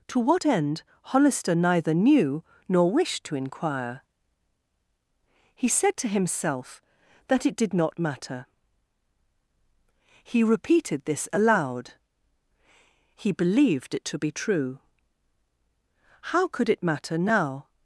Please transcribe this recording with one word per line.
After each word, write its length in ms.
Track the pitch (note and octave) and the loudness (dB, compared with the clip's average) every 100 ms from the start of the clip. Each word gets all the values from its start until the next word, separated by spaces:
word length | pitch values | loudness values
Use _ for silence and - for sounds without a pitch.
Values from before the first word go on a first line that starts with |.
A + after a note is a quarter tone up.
| - | -4
To 120 | B3+ | -2
what 260 | A#3 F4+ | 0 2
end 380 | D4+ G#3 D3 D#3 _ _ | 2 0 0 -4 _ _
Hollister 520 | - C4 C#4+ C#4 - | -2 4 4 2 0
neither 380 | E3 F3 F3 D#3+ | 2 2 2 2
knew 500 | D#3+ A3+ D4+ D3 D3+ _ _ - | 2 4 4 2 -4 _ _ -2
nor 240 | F3+ F3 | 2 4
wished 320 | B3+ F#4 - | 2 -2 -6
to 100 | - | -6
inquire. 680 | C#3+ C3+ - D#3+ C3+ A#2+ B2 _ _ _ _ _ _ _ _ _ _ _ _ _ _ _ | -6 -6 -6 -6 -4 -6 -10 _ _ _ _ _ _ _ _ _ _ _ _ _ _ _
He 120 | _ A#3+ | _ -2
said 300 | - G4+ - | 2 0 0
to 100 | A3+ | -2
himself 720 | G3+ F3+ - E3+ C3 - - _ _ _ _ - | 0 -2 -2 -4 -4 -10 -20 _ _ _ _ -2
that 180 | C4 | 0
it 100 | C#4 | 0
did 180 | - A3 | -2 -2
not 260 | F3+ D#3+ - | 0 -2 -2
matter. 460 | E3 C3 - B2+ - _ _ _ _ _ _ _ _ _ _ _ _ _ _ _ _ _ | -4 -4 -10 -12 -12 _ _ _ _ _ _ _ _ _ _ _ _ _ _ _ _ _
He 200 | - A#3 | -2 2
repeated 640 | A3 A3+ - E4 - C#3+ | 2 2 4 2 2 -6
this 220 | - D3+ - | -4 -6 -2
aloud. 600 | G3+ A3+ G#3 C3+ B2 A#2+ _ _ _ _ _ _ _ _ _ _ _ _ | 0 2 2 0 -8 -12 _ _ _ _ _ _ _ _ _ _ _ _
He 160 | _ G#3+ | _ -4
believed 600 | F3+ F3 G#3+ C#4+ C3+ - | 0 2 4 4 2 -4
it 120 | - | -8
to 120 | - D#3 | -6 -6
be 140 | D3+ | -6
true. 480 | - - F3+ C3 C3 _ _ _ _ _ _ _ _ _ _ _ _ _ _ | -4 -2 -2 -2 -8 _ _ _ _ _ _ _ _ _ _ _ _ _ _
How 240 | - E4 F#4 | -4 -2 -2
could 220 | - A3+ | -2 0
it 140 | - | 0
matter 340 | F3 D3 - E3 | 0 -4 -4 -4
now? 500 | F#3+ A3+ D3 C3+ - _ | 0 0 0 -6 -16 _